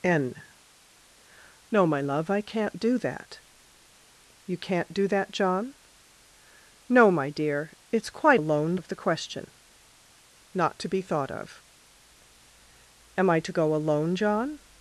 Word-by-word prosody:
'N 155 -9 +1 1.3
no, 200 -4 +5
my 150 -4 +1
love; 140 +5 -2
I 200 +1 +1
can't 210 -1 -4
do 235 +3 +2
that.' - - -7 1.1
'You 180 -3 -5
can't 170 -3 -3
do 195 +2 +1
that, 200 0 -1
John?' 195 +6 0 1.1
'No, 245 -5 +8
my 140 -6 0
dear, 150 0 -3 0.2
it's 225 -2 -1
quite 300 - +5
alone 155 +2 +1
of 170 - -13
the 195 - -10
question. 165 -5 -3 1.0
Not - - 0
to - - -6
be 190 0 -1
thought 155 -7 -3
of.' - - -12 1.5
'Am 185 -2 +5
I 165 - +4
to 185 - -7
go 160 -3 +2
alone, 155 +2 0
John? 215 +9 -1
180 Hz, 135 wpm, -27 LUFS, 155-205 Hz, 1.5 s, No